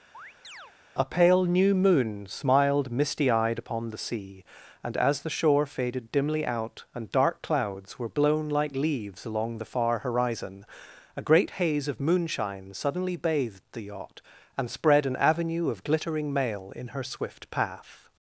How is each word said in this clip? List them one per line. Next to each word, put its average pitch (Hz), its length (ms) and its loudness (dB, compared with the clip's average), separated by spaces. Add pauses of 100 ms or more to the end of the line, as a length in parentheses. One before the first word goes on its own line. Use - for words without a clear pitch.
(1000)
A 135 60 2
pale 180 400 4
new 185 300 4
moon 127 520 2
smiled 139 640 2
misty 135 380 0
eyed 113 300 2
upon 117 320 -6
the 104 80 -10
sea, 98 440 -8 (400)
and 120 140 -4
as 135 240 2
the - 80 -6
shore 147 380 4
faded 123 440 -4
dimly 151 320 0
out 117 420 -4 (100)
and 117 160 -6
dark 139 320 2
clouds 104 560 -2
were 117 100 -2
blown 151 400 2
like 147 260 0
leaves 135 480 -2
along 113 360 -2
the 110 120 -8
far 117 280 2
horizon 117 640 -2 (500)
a - 60 -6
great 160 400 2
haze 147 260 0
of 120 120 -6
moonshine 120 720 -2
suddenly 180 420 -2
bathed 139 460 0 (120)
the 117 100 -8
yacht 101 380 -10 (360)
and 123 140 -4
spread 147 340 4
an 131 120 0
avenue 165 520 0
of 104 140 -6
glittering 151 500 -2
mail 110 420 -2
in 127 140 -8
her 135 140 -6
swift - 480 -8
path. 98 500 -4 (200)